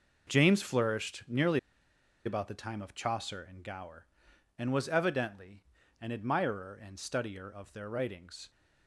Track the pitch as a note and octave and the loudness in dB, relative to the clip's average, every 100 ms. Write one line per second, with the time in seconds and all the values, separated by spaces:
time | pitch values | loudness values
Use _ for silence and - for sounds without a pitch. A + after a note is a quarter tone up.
0 | _ _ - C#3 E3 G3 - B2+ A2+ A2 | _ _ 4 8 8 8 4 2 4 2
1 | - - - A#2+ E3+ D3 _ _ _ _ | -2 -10 -4 2 4 2 _ _ _ _
2 | _ _ A2 G#2 G2+ G#2 A2 A2 G2 - | _ _ -4 -2 -4 -8 -6 -8 -8 -4
3 | A#2 A2+ - G2 F2 F#2 F2+ F#2+ F2+ E2 | -2 -2 -4 -10 -12 -12 -10 -10 -10 -14
4 | - _ - _ _ - B2 C3+ C3 D#3+ | -20 _ -20 _ _ -4 0 2 4 2
5 | F3+ C3+ A#2 G2 F#2+ G2+ _ _ _ _ | 4 2 -2 -6 -18 -20 _ _ _ _
6 | A#2 A#2 A2+ D#3+ D#3+ G2+ F#2 G#2 G#2 F#2+ | -4 -2 0 2 2 -2 -8 -12 -14 -12
7 | - B2+ A2+ F#2+ F#2+ G2+ G2 G#2+ G#2 A#2+ | -2 -2 -2 -8 -10 -12 -14 -10 -4 -2
8 | B2 F2+ F2+ - - _ _ _ | -2 -4 -14 -16 -18 _ _ _